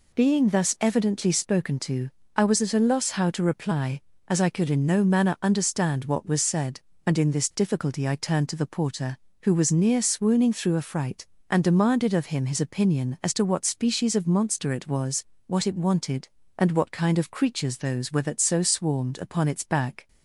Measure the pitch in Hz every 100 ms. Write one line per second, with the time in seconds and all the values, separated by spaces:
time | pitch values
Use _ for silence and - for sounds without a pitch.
0 | _ - 262 294 240 190 185 - 220 226
1 | 208 202 185 170 - 190 165 139 - 131
2 | 127 _ - - 208 214 208 220 233 262
3 | - - 180 170 175 160 180 156 131 135
4 | - - _ 180 180 - 156 143 143 190
5 | 196 190 196 - 196 202 180 - 170 139
6 | 127 143 - 151 - 165 131 139 _ -
7 | - 160 151 143 - - 202 196 147 131
8 | 135 143 - 156 147 160 151 - 147 -
9 | 131 131 - _ 208 170 156 160 208 247
10 | 226 - 208 233 240 220 185 165 - 165
11 | 131 - - - _ 185 175 175 214 254
12 | 233 185 - 147 131 143 151 - 202 143
13 | 127 135 185 - 190 185 - - 233 -
14 | 233 214 170 185 220 - 147 127 151 135
15 | 131 139 - - - 185 196 185 180 185
16 | - 131 - _ - - 185 165 - -
17 | 170 170 160 - 262 - 139 127 139 127
18 | 123 147 143 - - 170 180 - 165 135
19 | 127 135 180 170 151 135 - 156 127 -
20 | - _